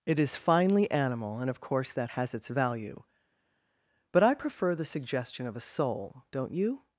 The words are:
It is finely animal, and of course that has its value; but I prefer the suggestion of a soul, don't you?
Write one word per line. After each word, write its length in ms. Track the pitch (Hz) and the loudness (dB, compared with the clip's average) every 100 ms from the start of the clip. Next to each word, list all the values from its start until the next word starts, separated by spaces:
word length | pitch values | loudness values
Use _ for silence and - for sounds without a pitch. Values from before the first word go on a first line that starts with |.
It 140 | - 156 | 2 2
is 180 | 147 | 2
finely 540 | - - 170 185 202 196 | 2 4 4 6 4 4
animal, 480 | 147 135 120 107 110 | 2 0 -2 -6 -4
and 100 | 127 | -4
of 140 | 120 | -4
course 300 | - 131 131 | -2 -2 -2
that 200 | - 120 | -4 -4
has 240 | - 127 | -4 -4
its 140 | 113 - | -6 -4
value; 560 | 127 127 117 107 - - _ _ _ _ _ _ _ _ _ _ | 0 0 -2 -8 -12 -18 _ _ _ _ _ _ _ _ _ _
but 100 | 175 | 6
I 120 | 214 | 6
prefer 420 | 277 302 - 180 165 | 4 -4 -2 -2 0
the 80 | |
suggestion 640 | 156 160 123 131 123 - 123 | -4 -6 -4 -4 -4 -8 -8
of 100 | 104 | -8
a 60 | |
soul, 640 | - - 135 104 98 131 _ | -8 -2 0 -2 -8 -14 _
don't 200 | 135 131 | -6 -4
you? 300 | 165 208 269 _ | -2 -2 -4 _